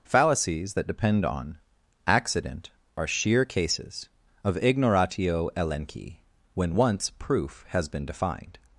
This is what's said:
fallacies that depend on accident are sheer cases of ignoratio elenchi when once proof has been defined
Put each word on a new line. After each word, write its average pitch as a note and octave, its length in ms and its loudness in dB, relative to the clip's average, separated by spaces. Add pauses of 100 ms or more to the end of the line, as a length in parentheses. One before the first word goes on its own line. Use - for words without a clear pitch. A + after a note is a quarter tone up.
fallacies G#2 720 2
that F2+ 120 -2
depend G#2 380 2
on C#2 320 -6 (500)
accident - 640 0 (240)
are D#2+ 120 -4
sheer A#2 380 2
cases - 640 -4 (360)
of F#2 200 0
ignoratio F#2+ 960 2
elenchi D2+ 640 -6 (340)
when F2 240 0
once A2 340 2
proof - 600 -4
has E2+ 180 0
been C#2+ 180 -6
defined - 540 -6 (180)